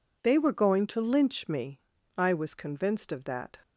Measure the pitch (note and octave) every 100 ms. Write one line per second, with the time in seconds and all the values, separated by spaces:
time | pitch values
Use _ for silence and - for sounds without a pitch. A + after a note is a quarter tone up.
0 | _ _ A#3 D4+ D4 - G3+ F#3+ G3+ A3+
1 | A3+ C#4 C#4 - - D3 B2 C#3 _ _
2 | _ - F3+ E3+ D#3 - D3+ C#3+ G3 G#3+
3 | - C3+ C3+ B2 - - _